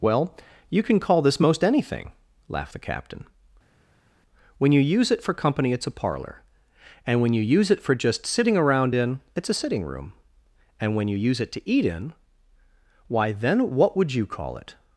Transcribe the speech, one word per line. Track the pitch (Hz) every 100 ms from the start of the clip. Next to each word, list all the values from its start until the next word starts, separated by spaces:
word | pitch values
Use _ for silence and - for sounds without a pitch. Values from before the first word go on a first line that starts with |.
"Well, | 107 117 175 - - - _
you | 185
can | - 208
call | - 175
this | 139 -
most | 156 160
anything," | 185 277 - - - _ _ _ -
laughed | 71 -
the | -
captain. | - 65 - - - _ _ - _ _ _ _ _ _ _ _ _ _
"When | 143
you | 143
use | 139 208 240
it | 233
for | -
company, | - 151 135 131
it's | 123 -
a |
parlor; | - 98 69 - - _ _ _ _ - - -
and | 120
when | 120
you | 117
use | 110 165 208
it | 208
for | -
just | 127 120 - -
sitting | - 233 202
around | 143 135 131
in, | 123 120 131 _
it's | - 175
a |
sitting | 214 302 123
room; | 78 65 69 - _ _ _ _ _ _
and | 110
when | 107 104
you | 101
use | 117 120
it | 110
to | - -
eat | 262
in, | 147 82 139 - _ _ _ _ _ _ _ _ _
why, | 113 107
then | 101 117 220 254
what | 131 185 190
would | 170
you | 127
call | 101 - 69 60
it?" | - - _